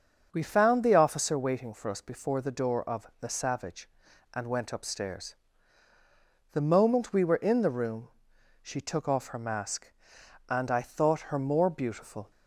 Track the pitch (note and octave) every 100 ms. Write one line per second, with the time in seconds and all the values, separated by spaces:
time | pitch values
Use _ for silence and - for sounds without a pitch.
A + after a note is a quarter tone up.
0 | _ _ _ E3 D#3 G#3 A3 B3 A#3 F#3
1 | D#3 D3+ - D3 C3 C3 A#2+ G#2+ A2+ G2
2 | - B2 - C3+ C3+ B2+ B2+ A#2+ - A2+
3 | - _ A#2 - C3 B2 F#2 - - _
4 | _ - _ B2 A#2+ B2 A2+ A#2 - -
5 | G2 E2+ - - _ _ _ _ _ _
6 | _ _ _ _ _ D3+ D3 F3+ A3+ B3
7 | A3 G3 E3+ E3 F#3 A#3+ F#3+ B2 A#2 A2
8 | A#2+ _ _ _ _ _ - C#3+ - D#3+
9 | C#3+ C3+ - A#2+ A#2 G#2+ G2+ - - _
10 | _ - - - - B2+ B2+ B2 B2 -
11 | D#3 D#3+ - C#3+ C3+ D3 F3+ D#3 B2 G#2
12 | - G#2+ G2+ _